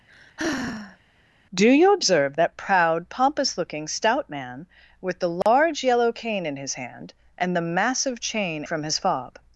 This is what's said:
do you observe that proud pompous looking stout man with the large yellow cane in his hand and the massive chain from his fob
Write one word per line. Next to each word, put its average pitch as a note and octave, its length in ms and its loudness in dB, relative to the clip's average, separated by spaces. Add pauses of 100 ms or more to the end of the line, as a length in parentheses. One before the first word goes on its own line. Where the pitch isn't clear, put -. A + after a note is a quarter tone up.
(1500)
do G3+ 160 6
you F4+ 240 8
observe D3 400 2
that E3 220 2
proud E3+ 520 2
pompous C4+ 480 0
looking D#3 300 -6
stout A#3 420 0
man C3+ 380 -10 (340)
with F#3 160 -4
the F3 140 -2
large B3 520 2
yellow A#3+ 300 2
cane G#3+ 320 -4
in C#3+ 120 -4
his C#3 180 -8
hand B2+ 400 -14 (240)
and F3+ 180 0
the E3+ 140 -2
massive A#3 500 -2
chain E3+ 440 -4
from D#3 200 -4
his D#3 120 -4
fob C#3+ 420 -4 (160)